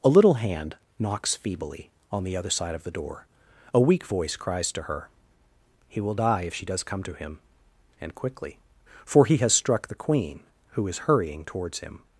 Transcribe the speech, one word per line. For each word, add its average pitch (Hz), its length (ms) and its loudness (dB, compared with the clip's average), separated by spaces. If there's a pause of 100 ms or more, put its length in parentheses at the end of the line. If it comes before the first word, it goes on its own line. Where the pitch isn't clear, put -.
A 139 60 8
little 190 260 8
hand 85 420 -4 (200)
knocks 104 380 -4
feebly 80 560 -8 (180)
on 101 140 -4
the 92 140 -4
other 90 120 -6
side 85 240 -4
of 80 120 -10
the 87 60 -8
door; 76 360 -10 (460)
a 123 60 8
weak 165 260 4
voice 87 300 -4
cries 90 380 -4
to 80 100 -8
her. - 260 -8 (800)
He - 120 -6
will 104 140 -2
die 110 280 2
if 87 120 -6
she - 120 -10
does 92 180 -6
come 95 200 -6
to 92 100 -8
him, 78 260 -12 (600)
and 76 140 -10
quickly; - 460 -8 (460)
for 143 180 8
he 151 140 4
has 120 160 4
struck - 340 0
the - 80 -10
Queen, 90 460 -2 (300)
who 107 140 -2
is 90 140 -6
hurrying 80 460 0
towards 90 340 -8
him. - 220 -14 (180)